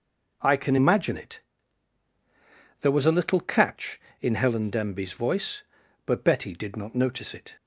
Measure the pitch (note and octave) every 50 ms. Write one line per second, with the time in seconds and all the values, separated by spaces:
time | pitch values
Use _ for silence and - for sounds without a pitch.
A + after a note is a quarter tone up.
0 | _ _ _ _ _ _ _ _ - C#3 C#3+ C#3 - C#3+ C3+ C3 C3+ D#3 G3 G#3+
1 | - - G#2+ - - _ - - _ _ _ _ _ _ _ _ _ _ _ _
2 | _ _ _ _ _ _ _ _ _ _ - - _ _ _ _ - C#3+ C#3 D3
3 | B2+ D#3 D#3+ F3 F3 - - F3 - - - - E3+ G2+ - - - - - _
4 | _ - _ _ - B2+ A2+ G2+ B2+ B2+ A#2 A2 G#2+ G#2 G#2+ A2+ G#2+ G#2 F#2+ F#2
5 | F#2+ F2+ - - A#2 B2+ F3 G3 - - - - _ _ _ _ _ _ _ _
6 | _ - B2 - _ E3+ D3 - - G#2+ F2 - G#2+ G2+ G2+ A2 G#2 A2+ A2+ B2
7 | B2+ B2+ B2+ - G#2+ - - G#2 _ - - _ _